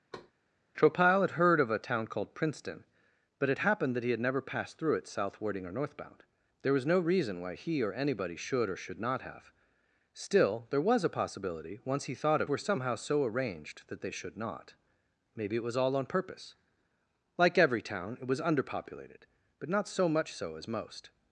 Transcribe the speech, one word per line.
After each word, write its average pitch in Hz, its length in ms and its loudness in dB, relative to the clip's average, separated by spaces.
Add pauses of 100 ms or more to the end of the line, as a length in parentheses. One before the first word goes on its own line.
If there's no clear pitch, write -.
(760)
Tropile 180 460 6
had 170 100 2
heard 170 260 6
of 123 120 4
a 107 80 2
town 113 280 -2
called 104 280 -4
Princeton, - 500 -4 (540)
but 131 100 0
it 135 120 0
happened 160 360 2
that 120 80 -2
he 120 60 0
had 113 100 0
never 127 220 0
passed - 360 -6
through 147 180 2
it 82 120 -6
southwarding 101 560 -4
or 87 80 -8
northbound. - 520 -8 (380)
There 135 120 2
was 131 100 2
no 175 160 4
reason 160 400 0
why 90 140 -6
he 151 280 -4
or 101 120 -2
anybody 101 420 -2
should 117 320 -2
or 90 80 -4
should 90 240 -10
not 123 220 -4
have. - 300 -16 (600)
Still, 117 560 4
there 143 120 2
was 214 220 4
a 160 80 2
possibility, 92 760 -4
once 131 180 -2
he 135 100 -6
thought 151 280 2
of 98 80 0
were 139 100 0
somehow 127 380 0
so 147 280 0
arranged 107 640 -4
that 101 140 -10
they 95 100 -4
should 85 240 -10
not; 101 380 -8 (600)
maybe 107 220 -4
it 117 80 0
was 117 140 -2
all 131 180 2
on 135 120 0
purpose. - 480 -6 (840)
Like 175 200 6
every 131 240 6
town, 101 380 -6
it 127 80 -8
was 131 140 0
underpopulated, 85 840 -2 (380)
but - 80 -8
not 196 180 0
so 185 220 2
much 156 240 0
so 82 240 -8
as - 100 -10
most. 107 440 -8 (200)